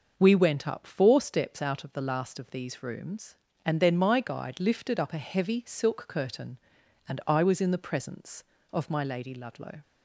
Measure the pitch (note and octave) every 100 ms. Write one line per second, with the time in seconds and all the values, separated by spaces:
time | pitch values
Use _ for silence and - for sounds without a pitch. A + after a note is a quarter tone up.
0 | _ _ F#3+ G3 F3 C#3+ - - - -
1 | G3 C4+ - E3+ - - C#3+ C3+ C#3 D3
2 | C3+ C3 B2+ - B2+ C3 B2+ - B2+ A2
3 | C3+ G#3+ - _ _ _ E3+ D#3+ F3 F3
4 | F#3+ B3 - C3 B2+ B2+ F#3 A#3 - A#3
5 | D3 D#3+ B2+ F#3+ F#3 A#3+ - - A3 A3+
6 | - D#3+ C3 - A#2+ B2+ _ _ _ _
7 | - C3+ - D3+ F3+ F#3 F#3 F3+ - C#3+
8 | - - - - _ _ _ E3+ - D3+
9 | C#3 B2 B2+ B2+ A#2+ - - D3+ _ _